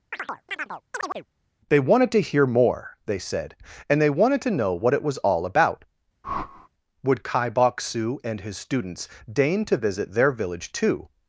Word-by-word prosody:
They 145 -1 +7
wanted 215 - +5
to 215 -2 +5
hear 145 -5 +3
more, 125 0 +2
they - - -2
said, - - -6 0.3
and 145 +1 +4
they 150 - +6
wanted 225 - +3
to 245 -7 -1
know 95 - +1
what 120 +8 +1
it 145 - +2
was 145 -3 -3
all - - +1
about. - - +2 1.2
Would 130 -2 +1
Kai 120 - 0
Bok 125 +2 +3
su 115 +4 -3
and 110 -4 -6
his 100 -3 -9
students 90 -4 -5 0.2
deign 150 - +2
to 195 - +2
visit 100 -2 -3
their 120 +6 +5
village 90 - -7
too? - - -1
130 Hz, 160 wpm, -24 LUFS, 110-150 Hz, 1.2 s, They